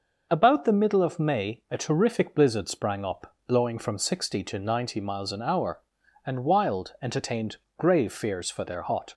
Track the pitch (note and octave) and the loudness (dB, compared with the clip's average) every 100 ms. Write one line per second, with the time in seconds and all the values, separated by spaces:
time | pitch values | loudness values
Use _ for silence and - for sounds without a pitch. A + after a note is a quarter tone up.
0 | _ _ _ D#3+ A3+ D4 - G3+ G#3 G3+ | _ _ _ 6 6 6 4 4 4 2
1 | E3+ - D3+ B2+ G2+ A2+ _ B2 - D#3 | 2 0 0 0 -2 -6 _ -8 0 2
2 | A#3 - F#3+ - C#3+ A2 F2+ - G#2+ G2+ | 2 2 0 4 4 4 -6 -4 -4 -2
3 | G2 - - _ - B2 A#2+ A#2 - G#2 | -4 -6 -12 _ 0 2 2 -2 -6 -4
4 | - F3+ - G#2+ F#2+ G2+ G2+ A#2 B2 G#2+ | -4 -4 -4 -4 -4 -6 -2 -2 -2 -6
5 | G2+ G2+ G2+ G2+ A#2+ F3+ G#2 - _ _ | -6 -6 -8 -6 -2 -2 -2 -6 _ _
6 | _ _ - C3 C3 G3 F#3 F#2+ F2 - | _ _ -8 -4 2 2 2 -2 -6 -8
7 | B2 - - A#2 A2 - _ - E3 F3+ | -6 -4 -4 -4 -4 -8 _ -2 2 4
8 | G2+ - A2+ F#2 - - F2+ F2+ - G#2+ | 2 -2 -4 -4 -6 -8 -8 -8 -4 -4
9 | - | -4